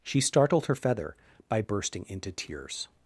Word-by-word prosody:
She 140 - +2
startled 145 +3 +5
her 140 - +2
feather 125 -5 -1 0.3
by 110 -1 +1
bursting 100 -3 -3
into 95 0 -8
tears. - - -7
125 Hz, 155 wpm, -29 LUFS, 100-140 Hz, 0.3 s, startled